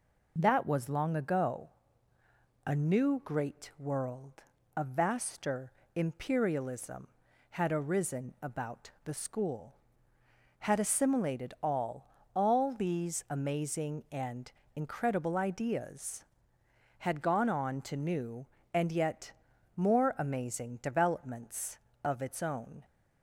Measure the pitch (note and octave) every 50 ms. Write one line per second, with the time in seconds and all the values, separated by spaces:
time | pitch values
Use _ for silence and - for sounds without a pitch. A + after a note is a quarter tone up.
0 | _ _ _ _ _ _ _ E3 E3 G#3 B3 C4+ - - D3 C#3 A#2+ C#3 C#3+ D3
1 | D3+ D#3+ E3 D#3 C#3 - F3+ F#3 E3+ A#2+ - - - - _ _ _ _ _ _
2 | _ _ _ _ _ _ _ _ _ _ _ _ _ - C#3+ D3 D3 D#3 F#3 A3+
3 | C4+ C#4+ C#4 B3+ - - D3+ D3+ C#3+ C#3+ - - - - - - C#3 C#3+ C#3 C3+
4 | C3 B2+ B2 C3 C3+ C#3 - - - _ _ _ _ _ _ D#3+ D3 C3 B2+ D#3+
5 | E3 F#3+ A#3 B3 - - - - - D3 C3 B2+ C3 B2+ _ _ _ _ _ E3+
6 | E3+ E3 - - - - C4+ B3+ A#3 F#3+ D#3 C#3 C3 C3 B2+ A#2+ - - B2+ C3
7 | C3+ - _ _ _ _ _ _ _ _ - - F3 D#3+ D#3 D3+ C#3+ C#3+ F3+ G3
8 | F3+ - C#3+ B2 C3 A#2+ - _ - C#3+ A#2+ B2+ B2+ A2+ - - - - - _
9 | _ D#3 D3 - - - - A3 G#3 E3+ B2+ G#2+ E2 - - _ _ _ _ _
10 | _ _ _ _ _ _ _ _ _ _ _ _ - - G#3 G3+ G#3+ - - -
11 | C#4 C4+ C4+ B3+ G3 D3 C3 B2 B2+ B2+ - _ - D#3 C#3+ C3 A#2 A2+ B2 C3
12 | - - - _ - _ _ F#3 G3 G#3+ A#3 B3+ C4+ C#4 B3+ G#3+ G3+ F3+ F3 F3
13 | E3+ E3+ E3 - - _ C#3+ C#3+ C#3 C#3+ C#3+ D3+ D3+ C#3+ - E3 D3+ D3 D3+ D3+
14 | - _ D3 C#3 C3 B2 A#2+ B2 B2+ - _ _ _ _ _ D3+ D3+ - - -
15 | - A#3+ G#3+ F3+ D3 E3 E3+ F#3 F#3+ G3 F3+ - A3+ A#3 G#3+ C3+ A#2+ - - C#3
16 | - - - - - _ _ _ _ _ _ _ _ _ _ _ _ _ _ _
17 | - F3+ E3+ D3 C#3+ E3+ F3 G3+ A#3+ A#3 F3+ C#3+ C3+ C3 C3+ C#3 C3 - D#3+ C#3+
18 | C#3+ E3 F3 D3 B2 A#2 A#2 A#2+ C3 _ _ _ _ _ - E3+ E3+ E3+ D#3+ E3+
19 | D#3+ D#3+ - _ - - - _ _ _ _ _ _ _ _ - F3+ G3 A3 B3
20 | C4 C4+ - - D3 C#3+ C3+ B2+ B2 B2 - - B2 A#2+ B2 A#2 - C#3+ B2 E3
21 | E3+ F3 E3 - - C3 A#2+ A#2 A#2 - - - - - - - _ _ _ _
22 | - D3 C#3 A#2+ C3+ C3 - - F3 D#3+ C#3+ A#2+ A#2 - - C#3+ - _ _ _
23 | _ _ _ _